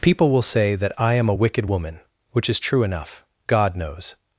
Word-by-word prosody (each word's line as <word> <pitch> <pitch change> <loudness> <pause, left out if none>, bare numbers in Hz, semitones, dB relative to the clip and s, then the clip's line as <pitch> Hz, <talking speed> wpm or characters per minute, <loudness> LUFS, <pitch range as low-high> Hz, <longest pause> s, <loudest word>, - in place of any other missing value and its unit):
People 175 -4 +4
will 130 -1 +3
say 105 -3 +4
that 100 0 -3
I 115 +1 +1
am 120 -2 +1
a - - +2
wicked 100 0 -1
woman, 80 -5 -5 0.3
which - - +1
is - - +3
true 130 -3 +1
enough, 90 -8 -8 0.2
God 100 -5 +1
knows. 80 +2 -9
100 Hz, 205 wpm, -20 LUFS, 90-115 Hz, 0.3 s, People